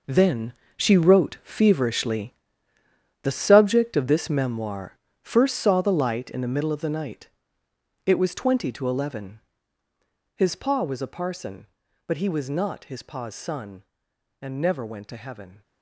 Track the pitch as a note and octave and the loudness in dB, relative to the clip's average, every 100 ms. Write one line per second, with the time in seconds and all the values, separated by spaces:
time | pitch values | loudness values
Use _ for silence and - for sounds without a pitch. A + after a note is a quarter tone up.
0 | - C3+ F#3+ A#2+ A2+ - _ - - F#3+ | 0 2 2 2 -6 -10 _ -6 4 6
1 | E3 F#3+ D#3 - - - G#3+ D#3 B2 - | 8 6 6 -6 -18 2 4 4 2 -2
2 | A#2+ A2 G#2 _ _ _ _ _ _ _ | -4 -4 -6 _ _ _ _ _ _ _
3 | _ _ C#3 - - G3+ G3+ A#3 A#3 D3+ | _ _ -6 -4 6 8 8 2 2 -2
4 | B2+ D#3 - C#3+ C3 A2+ G#2+ G2 F#2 _ | 2 0 0 -2 -2 -4 -6 -6 -10 _
5 | _ _ - A#3 C4 - G#3+ F#3 F#3+ F3 | _ _ 0 2 2 2 2 2 2 0
6 | B2+ A2+ - B2+ B2 C3+ D#3 D3+ D#3 D#3 | 0 -2 -6 -6 -2 -2 -2 -4 -4 -4
7 | D3 - - _ _ _ _ _ _ _ | -6 -12 -20 _ _ _ _ _ _ _
8 | - F#3 F#3 - B3+ B3+ C#3+ - B2+ B2+ | -2 0 0 -2 0 0 -2 -4 -4 -4
9 | C#3+ A#2+ G2 A2 _ _ _ _ _ _ | -6 -8 -12 -16 _ _ _ _ _ _
10 | _ _ _ _ F#3 - C4+ C#4 D#3+ C3 | _ _ _ _ -2 0 -2 -2 -2 -6
11 | C3 - F3+ F3 G#2 G2 G#2 _ _ _ | -8 -6 -8 -6 -12 -12 -20 _ _ _
12 | - D3+ G3 D#3 C3 D3 G3 B2+ - C3 | -8 -4 -2 -2 -2 -4 -4 -6 -12 -14
13 | - C#3 A#2 - - D3 G#2 F#2+ _ _ | -10 -10 -10 -10 -8 -8 -8 -14 _ _
14 | _ _ _ _ C#3 C3+ E3+ D#3 A2+ G#2+ | _ _ _ _ -10 -4 -2 -2 -6 -10
15 | G#2+ A#2 B2+ A2 F#2 G2+ _ _ | -12 -14 -12 -14 -16 -20 _ _